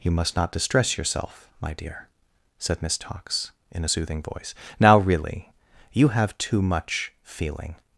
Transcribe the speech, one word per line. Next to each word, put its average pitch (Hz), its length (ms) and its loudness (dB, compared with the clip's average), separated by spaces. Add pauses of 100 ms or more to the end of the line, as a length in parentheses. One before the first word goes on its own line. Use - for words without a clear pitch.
"You 90 100 0
must 85 240 0
not 87 160 -2
distress - 460 0
yourself, - 500 -6 (120)
my 78 140 -6
dear," - 360 -12 (480)
said - 240 -4
Miss 82 160 -4
Tox, - 540 -8 (200)
in 82 140 -4
a - 40 -4
soothing 78 360 -4
voice. - 320 -12 (240)
"Now 107 180 10
really! 87 560 0 (380)
You 135 180 4
have 110 280 0
too - 240 0
much - 600 -2
feeling." 80 540 -8 (220)